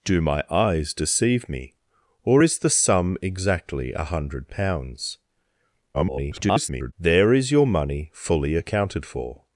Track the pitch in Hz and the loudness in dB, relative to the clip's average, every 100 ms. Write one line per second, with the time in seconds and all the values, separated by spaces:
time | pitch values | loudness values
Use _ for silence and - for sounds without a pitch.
0 | - 90 78 73 - 85 110 80 76 - | 2 2 2 -2 0 0 2 0 -4 -4
1 | 78 - 120 123 - 67 65 _ _ _ | -2 0 0 0 -4 -10 -12 _ _ _
2 | _ _ - 135 160 - 160 - - 95 | _ _ 2 4 4 2 0 0 2 2
3 | 90 92 95 92 95 90 - 69 64 - | 2 -2 -4 -2 -2 -2 -4 -6 -6 -6
4 | 80 85 71 67 64 - 98 85 65 62 | -4 -4 -4 -8 -10 -4 -2 -2 -6 -10
5 | - - _ _ _ _ _ _ _ 71 | -12 -12 _ _ _ _ _ _ _ -2
6 | 85 - 71 - 101 98 - 65 64 - | -2 -2 -6 -2 0 0 0 -6 -8 -2
7 | 82 85 104 131 131 147 139 87 71 71 | 4 6 6 4 4 2 4 2 0 -4
8 | 78 - - 82 71 82 - 104 98 82 | -8 -12 0 2 2 -2 0 -2 -2 -4
9 | - 69 62 62 _ | -8 -8 -10 -12 _